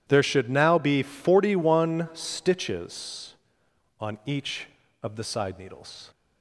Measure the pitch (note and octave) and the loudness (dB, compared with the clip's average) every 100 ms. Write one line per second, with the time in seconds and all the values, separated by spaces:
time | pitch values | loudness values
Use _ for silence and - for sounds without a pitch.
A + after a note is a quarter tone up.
0 | _ C#3+ C3+ C#3 A#2+ C3+ D#3 E3+ D3 C#3+ | _ 4 4 0 0 2 4 4 2 0
1 | C3 - - F#3+ G#3 F#3+ D#3+ D#3+ E3 E3 | -2 -2 4 4 4 2 4 4 2 -2
2 | E3 - - - - F3+ - F2+ F2 - | -4 -8 -12 -4 -2 -2 -4 -6 -8 -14
3 | - - - _ _ _ _ _ _ _ | -14 -14 -18 _ _ _ _ _ _ _
4 | G#2+ G#2+ C#3 C#3+ - - - _ _ _ | -10 -8 -6 -6 -6 -10 -12 _ _ _
5 | A2+ G#2 G#2+ A#2 G2 F2+ F#2+ C2 - - | -12 -10 -8 -4 -6 -8 -16 -18 -20 -20
6 | - _ _ _ | -20 _ _ _